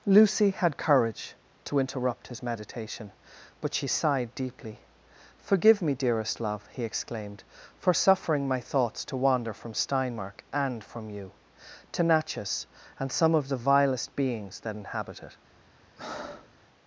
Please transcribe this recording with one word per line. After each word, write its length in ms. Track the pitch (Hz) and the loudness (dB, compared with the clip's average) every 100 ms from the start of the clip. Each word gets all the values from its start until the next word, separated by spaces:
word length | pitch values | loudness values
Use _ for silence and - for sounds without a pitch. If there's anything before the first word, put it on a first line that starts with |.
| - | 8
Lucy 420 | 196 214 - 208 | 8 8 4 0
had 280 | - 175 - | 2 0 0
courage 580 | - 139 117 - - - _ _ | 4 4 4 -2 -12 -16 _ _
to 140 | - 143 | -2 0
interrupt 520 | 135 135 123 113 - | 0 0 -2 -2 -10
his 120 | 120 | -8
meditation, 680 | 123 113 107 - 110 - 104 - - - - _ | -6 -6 -6 -8 -8 -10 -12 -14 -20 -20 -20 _
but 120 | 147 | -6
she 140 | - | -4
sighed 480 | 135 - 160 135 117 | -4 0 0 0 -2
deeply. 540 | - 131 - 113 110 _ _ _ - - _ | -4 -6 -6 -12 -12 _ _ _ -20 -20 _
"Forgive 420 | - 196 208 214 | -2 4 6 6
me, 140 | 160 | 2
dearest 460 | 135 127 113 107 - | 0 2 0 -2 -4
love!" 260 | 110 104 - | -4 -4 -8
he 120 | - | -6
exclaimed, 600 | 117 - - 113 104 104 - - - _ | -6 -6 -8 -8 -8 -12 -18 -20 -20 _
"for 160 | - | 0
suffering 540 | 170 - 190 - 147 139 | 4 4 4 2 0 0
my 120 | 127 | -2
thoughts 460 | - 139 117 - | 0 0 0 -2
to 100 | - | -8
wander 380 | 131 135 127 113 | 0 2 2 -2
from 220 | 104 117 | -6 -8
Steinmark 680 | 110 - 135 131 117 98 - _ | -6 -2 -2 -2 -4 -8 -10 _
and 320 | 147 139 120 | -2 -2 -4
from 280 | - 117 110 | -8 -10 -8
you, 240 | 104 95 - _ _ - - - | -8 -10 -14 _ _ -20 -20 -10
to 100 | - | 0
Natchez, 640 | 170 160 - 117 101 - - - - - | 2 2 0 -8 -6 -8 -10 -20 -20 -8
and 120 | 135 | -6
some 240 | - 160 | 2 4
of 120 | 160 135 | 4 0
the 100 | 131 | -2
vilest 580 | 123 139 139 127 - | 4 4 4 0 -6
beings 460 | - 135 113 98 - | -2 -2 -2 -8 -10
that 140 | 113 | -8
inhabit 480 | 107 104 113 101 - | -8 -6 -8 -8 -10
it. 160 | - - _ _ _ _ _ - - - - - - _ _ _ | -14 -18 _ _ _ _ _ -16 -12 -12 -12 -16 -20 _ _ _